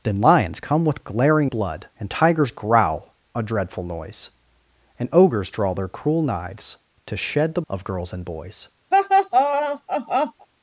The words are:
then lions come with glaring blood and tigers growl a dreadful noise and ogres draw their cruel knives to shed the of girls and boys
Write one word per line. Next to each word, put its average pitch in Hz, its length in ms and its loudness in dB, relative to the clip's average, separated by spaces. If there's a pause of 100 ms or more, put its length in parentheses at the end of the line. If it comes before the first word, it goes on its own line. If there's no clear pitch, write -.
then 101 180 -2
lions 113 380 4
come 160 260 0
with 151 180 -2
glaring 139 480 2
blood 98 440 -4 (100)
and 101 100 -8
tigers 160 420 2
growl 104 640 0 (200)
a 120 80 -2
dreadful 104 400 -4
noise 85 480 -8 (680)
and 123 120 -4
ogres 147 400 4
draw 95 240 0
their 95 140 -4
cruel 160 340 -2
knives 98 540 -6 (300)
to 104 100 -6
shed 156 380 -2
the - 140 -2
of 95 140 -6
girls 90 300 -6
and 90 100 -8
boys 80 460 -10 (1900)